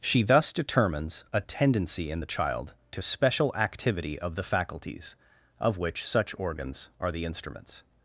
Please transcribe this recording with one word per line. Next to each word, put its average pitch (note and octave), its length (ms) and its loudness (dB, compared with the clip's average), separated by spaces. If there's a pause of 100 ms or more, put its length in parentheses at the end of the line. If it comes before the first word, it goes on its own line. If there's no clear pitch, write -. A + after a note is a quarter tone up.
She - 220 4
thus C3 280 6
determines F2 800 0
a G#2 100 2
tendency F#2+ 720 0
in E2 120 -4
the D#2 80 -6
child C2+ 480 -2 (160)
to - 100 -6
special C3 560 4
activity F#2+ 640 0
of E2+ 180 -4
the F#2+ 60 -2
faculties, - 760 -4 (420)
of G#2 200 2
which E2+ 280 -2
such - 320 0
organs D2+ 520 -6 (100)
are F2+ 100 0
the E2 140 -4
instruments. - 580 -8 (240)